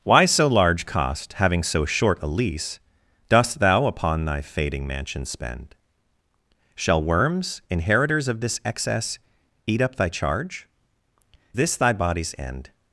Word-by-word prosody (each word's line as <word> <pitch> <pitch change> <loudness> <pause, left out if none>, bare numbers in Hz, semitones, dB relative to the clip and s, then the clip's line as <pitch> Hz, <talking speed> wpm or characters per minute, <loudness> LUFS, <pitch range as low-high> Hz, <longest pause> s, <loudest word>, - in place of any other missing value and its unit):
Why 180 - +8
so 170 -4 +5
large 85 -9 +3
cost, - - -4
having 90 -3 +1
so 80 -2 0
short - - +1
a - - -4
lease, 80 -1 -3 0.5
Dost 120 +1 +4
thou 95 -2 +5
upon 80 0 -2
thy 75 -2 -3
fading 75 -2 -5
mansion 70 0 -7
spend? - - -10 1.0
Shall 80 - +1
worms, 155 - 0
inheritors 130 - +1
of 115 -2 -3
this 120 -1 -2
excess, 115 -1 -3 0.5
Eat 110 +2 0
up 130 0 0
thy 95 -7 0
charge? - - -5 0.9
This 170 - +1
thy 120 -1 +4
body's 85 -4 -3
end? 65 -1 -12
90 Hz, 140 wpm, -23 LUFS, 80-120 Hz, 1.0 s, Why